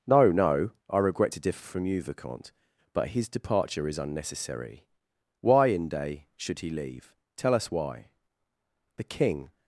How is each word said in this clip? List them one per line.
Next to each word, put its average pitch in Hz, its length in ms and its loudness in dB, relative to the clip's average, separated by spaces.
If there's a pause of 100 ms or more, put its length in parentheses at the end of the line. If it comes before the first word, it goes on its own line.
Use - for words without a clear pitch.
"No, 127 240 8
no; 85 400 2 (180)
I 95 80 2
regret 98 360 2
to 85 80 -12
differ 90 180 -2
from - 260 -6
you, 95 160 0
vicomte; - 500 -10 (420)
but - 160 -2
his 113 200 -2
departure - 580 -2
is 76 120 -4
unnecessary. 71 880 -8 (540)
Why, 135 260 6
inde, 76 580 -2 (120)
should - 240 -6
he 85 100 -6
leave? 67 440 -10 (220)
tell 127 180 2
us - 160 -2
why." 69 400 -6 (840)
"The - 60 -10
king!" 76 480 -2 (160)